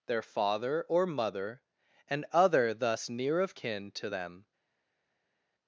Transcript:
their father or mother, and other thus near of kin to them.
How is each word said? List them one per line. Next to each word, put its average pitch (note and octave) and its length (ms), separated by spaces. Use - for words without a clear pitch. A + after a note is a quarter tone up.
their A#2 140
father A2+ 680
or F3 180
mother, A2 560
and D3 240
other D#3 420
thus A2+ 340
near C3 320
of F#3+ 160
kin G2+ 380
to - 180
them. F#2 380